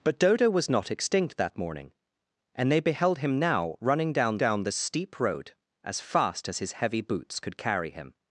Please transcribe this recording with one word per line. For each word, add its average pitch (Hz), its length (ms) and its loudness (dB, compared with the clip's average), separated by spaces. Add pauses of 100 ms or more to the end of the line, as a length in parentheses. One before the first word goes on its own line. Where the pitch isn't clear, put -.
But 156 140 2
Dodo 226 320 6
was 180 200 0
not 113 200 2
extinct - 480 0
that 87 200 -2
morning, 78 340 -6 (640)
and 127 160 2
they 156 80 4
beheld 170 400 2
him 135 180 0
now 107 420 0
running 156 340 2
down 117 240 2
down 107 260 2
the 101 80 -2
steep - 480 -6
road 87 320 -2 (320)
as - 160 -8
fast - 480 -2
as 92 100 -6
his 95 140 -6
heavy 113 280 -2
boots - 380 -6
could - 180 -10
carry 90 340 -4
him. 69 240 -16 (160)